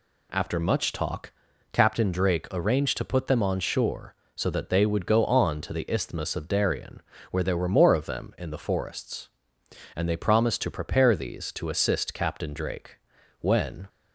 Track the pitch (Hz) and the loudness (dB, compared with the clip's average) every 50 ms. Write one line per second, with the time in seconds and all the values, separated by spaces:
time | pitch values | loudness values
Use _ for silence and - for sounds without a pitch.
0 | _ _ _ _ _ _ - 95 92 - - 82 82 90 123 160 - - - - | _ _ _ _ _ _ -4 -4 -2 0 0 0 2 2 2 0 0 -4 -2 -2
1 | 85 76 76 - - - _ _ _ _ _ _ _ _ - - 110 110 - - | -2 -2 -2 -8 -10 -16 _ _ _ _ _ _ _ _ 2 2 2 4 4 2
2 | 113 98 85 90 95 95 87 82 - - 95 90 85 101 123 139 143 139 - - | 0 2 2 2 2 2 2 0 -2 -4 -6 -2 0 0 0 2 0 0 -2 -4
3 | - - - 131 - - 135 120 104 95 95 95 - - - 131 120 95 64 53 | -4 0 0 -2 2 2 2 2 2 2 0 0 -2 -2 0 2 2 0 0 -4
4 | 52 - _ _ _ _ _ - - 92 80 85 78 _ 92 98 104 107 104 104 | -10 -16 _ _ _ _ _ -4 -4 -2 -2 -2 -2 _ 2 4 4 4 2 0
5 | 92 - 107 113 110 - 120 131 107 82 76 76 - - 80 82 - - 101 110 | 2 2 4 4 4 4 4 2 2 2 0 -4 -6 -4 -4 -4 -2 -2 -4 -4
6 | - - - 82 76 - - 85 78 82 98 101 104 92 76 60 50 50 50 - | -4 -4 -6 -6 -4 -4 -4 -6 -4 -2 0 0 2 0 0 -2 -6 -12 -16 -18
7 | _ _ - - - - - 92 85 92 90 85 90 90 95 131 170 160 95 78 | _ _ -20 -20 -14 -4 -2 0 0 0 0 0 0 2 4 6 6 6 6 2
8 | 78 - 65 58 55 - - - 87 80 73 71 - - 95 82 60 50 - - | 0 -4 -6 -6 -8 -12 -12 -10 -8 -8 -8 -6 -4 -2 -2 -2 -2 -6 -10 -14
9 | - - - - - _ _ _ _ _ _ _ _ _ - - - - - - | -12 -12 -12 -12 -14 _ _ _ _ _ _ _ _ _ -20 -20 -20 -12 -6 -4
10 | 85 85 82 82 - - 107 113 117 117 107 - - - - - 85 - - 131 | -2 -2 -2 0 2 4 4 4 4 2 0 -2 -4 -6 -6 -6 -6 0 2 4
11 | 131 123 104 82 69 60 50 50 - - - - - 80 76 - - - 92 - | 6 6 4 2 -2 -8 -8 -10 -12 -12 -8 -6 -6 -4 -2 -2 0 0 0 -2
12 | - - - - 87 82 - - 82 76 71 - 78 - - - _ - - _ | -2 -8 -4 -2 -2 -2 -2 -4 -8 -6 -6 -6 -6 -6 -6 -8 _ -18 -20 _
13 | _ _ _ _ _ _ _ _ - 92 110 110 78 65 53 - 98 - _ _ | _ _ _ _ _ _ _ _ 0 2 2 2 2 -2 -6 -10 -14 -14 _ _
14 | _ _ | _ _